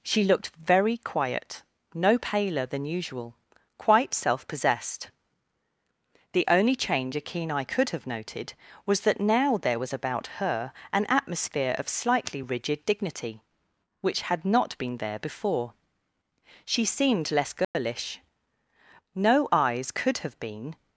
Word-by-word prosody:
She 215 - +3
looked 195 -1 +3
very 185 +8 +4
quiet, 235 - -4 0.3
no 190 +7 +5
paler 200 - -1
than 140 +2 -5
usual, 145 -8 -6 0.4
quite 220 +5 +5
self - - 0
possessed. - - -1 1.2
The 360 -1 +3
only 205 +9 +5
change 130 - -1
a 150 - -2
keen 165 +1 -5
eye 140 -2 -1
could 260 - +1
have - - -7
noted 115 -3 -7 0.3
was 200 -1 +2
that 215 -2 +2
now 230 +5 +4
there 120 - 0
was 130 +1 -5
about 130 -1 -3
her 130 - -2 0.2
an 200 +1 +3
atmosphere 165 - 0
of - - -4
slightly 240 - 0
rigid 135 +4 -4
dignity, 160 - -3 0.6
which - - 0
had 175 -2 -2
not 225 +6 +2
been 125 -2 -5
there 105 -1 -5
before. 155 - -3 0.9
She 235 - +1
seemed 220 - +2
less 145 -2 +1
girlish. 125 -10 -3 0.9
No 235 +9 +4
eyes 125 +2 +2
could 260 - 0
have 150 -6 -8
been 115 +8 -9
165 Hz, 135 wpm, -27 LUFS, 130-210 Hz, 1.2 s, no